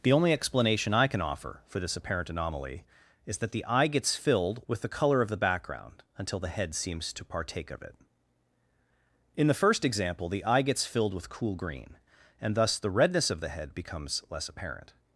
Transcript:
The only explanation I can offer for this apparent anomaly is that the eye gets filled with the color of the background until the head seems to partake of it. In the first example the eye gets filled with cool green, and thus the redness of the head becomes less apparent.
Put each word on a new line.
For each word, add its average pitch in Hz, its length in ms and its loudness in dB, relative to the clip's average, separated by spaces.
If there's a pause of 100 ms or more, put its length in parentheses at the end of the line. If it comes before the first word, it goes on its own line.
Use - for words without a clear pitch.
The 127 100 6
only 165 200 6
explanation 113 600 2
I 123 140 6
can 113 140 0
offer 71 460 -6
for - 120 -6
this 90 160 -2
apparent 87 340 -4
anomaly 80 560 -4 (400)
is 104 120 -6
that 113 140 -4
the 113 140 -4
eye 127 220 4
gets 143 280 0
filled 107 520 2
with 117 140 -2
the - 60 -4
color 143 320 2
of 110 100 0
the 104 80 -2
background 87 680 -4 (120)
until 95 220 -4
the 90 100 -4
head 87 280 -4
seems 82 380 -4
to - 100 -12
partake 82 480 -6
of - 100 -12
it. - 140 -14 (1400)
In 151 120 4
the 139 80 6
first 208 280 4
example 90 460 0
the 98 140 -2
eye 120 180 4
gets 135 240 0
filled 107 280 0
with 87 160 -8
cool 107 260 -2
green, 73 420 -8 (420)
and 110 140 -2
thus 113 240 2
the 101 140 -2
redness 156 400 2
of 80 80 -2
the 78 100 -4
head 76 240 -8
becomes 78 560 -8
less 78 180 -8
apparent. - 460 -12 (220)